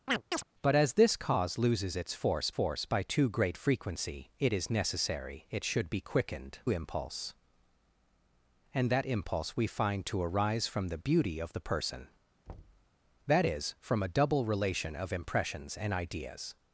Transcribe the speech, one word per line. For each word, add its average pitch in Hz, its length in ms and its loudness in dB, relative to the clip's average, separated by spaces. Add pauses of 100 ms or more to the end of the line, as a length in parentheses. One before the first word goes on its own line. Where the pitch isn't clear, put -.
(600)
But 139 140 4
as 147 180 4
this 220 220 8
cause 101 420 0
loses 98 380 2
its 87 200 -4
force 85 340 0
force 80 360 -2
by 104 160 0
too 135 280 2
great 95 260 2
frequency, 85 720 -2 (100)
it 127 120 2
is 95 180 -2
necessary 76 800 -2
it - 140 -4
should - 260 0
be 95 120 -2
quickened - 680 -4
impulse; 80 640 -4 (1400)
and 127 160 2
that 127 160 2
impulse 95 500 -2
we 117 120 2
find 101 400 0
to 95 140 -2
arise 101 460 0
from 95 220 -2
the 82 80 -4
beauty 120 420 2
of 82 140 -6
the - 80 -4
person; 65 480 -4 (1200)
that 165 180 4
is, 76 340 -4
from 107 240 0
a 95 60 -2
double 139 340 2
relation 98 500 0
of 87 200 -4
impressions 90 640 -2
and 104 160 -2
ideas. 85 640 -6 (160)